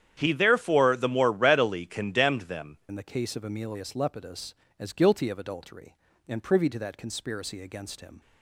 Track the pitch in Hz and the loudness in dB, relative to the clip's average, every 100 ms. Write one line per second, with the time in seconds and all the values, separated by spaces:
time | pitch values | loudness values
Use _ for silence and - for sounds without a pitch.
0 | _ - 143 139 202 240 - 151 131 127 | _ -2 -2 2 4 4 4 6 6 4
1 | 127 127 123 101 127 151 113 92 87 - | 0 4 4 6 6 6 4 0 -8 -6
2 | 104 98 139 131 87 85 76 76 - 101 | -2 2 2 0 -6 -10 -10 -18 -14 -12
3 | - 127 120 117 104 107 113 101 95 123 | -8 -6 -6 -8 -8 -8 -8 -10 -10 -4
4 | 143 110 90 87 - _ _ _ 101 - | -4 -6 -14 -14 -14 _ _ _ -12 2
5 | 180 208 117 98 101 90 - - - _ | 4 4 -4 -6 -10 -12 -12 -20 -20 _
6 | _ _ - 113 - 190 160 117 104 - | _ _ -10 -10 2 2 2 -2 -10 -10
7 | 117 - 131 107 95 98 95 101 98 - | -10 -10 -8 -10 -10 -12 -12 -12 -12 -14
8 | 90 - _ _ | -16 -20 _ _